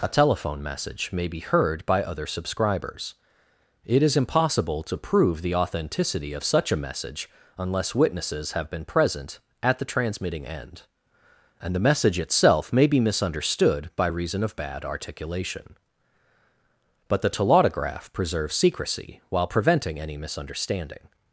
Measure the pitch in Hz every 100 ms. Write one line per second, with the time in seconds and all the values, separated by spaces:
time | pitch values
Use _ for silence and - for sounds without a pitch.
0 | - - 147 104 82 73 71 71 - 69
1 | - 90 87 82 - 175 85 80 - 95
2 | - 92 76 - - - 107 95 - -
3 | - - _ _ _ _ _ _ - 127
4 | 151 139 123 160 160 - 85 76 - -
5 | - 202 113 80 87 87 87 85 78 -
6 | 180 92 71 71 - - - 85 67 -
7 | 62 76 - _ _ - 92 95 90 117
8 | 156 87 - 76 78 - 78 82 78 160
9 | 147 76 67 - _ _ 123 131 131 -
10 | 117 - 92 80 65 80 - - - _
11 | _ _ _ _ _ _ 90 90 117 151
12 | 110 85 80 - 143 80 - 123 147 143
13 | 110 - 92 78 - - 190 73 78 -
14 | 87 85 87 98 107 - 71 69 69 71
15 | - - 80 90 92 - - - _ _
16 | _ _ _ _ _ _ _ _ _ _
17 | _ 101 104 - 104 170 135 76 69 -
18 | - - 87 85 76 - 180 - - -
19 | - - _ 90 87 113 113 170 87 78
20 | 78 73 76 - 71 71 - 98 76 -
21 | - _ _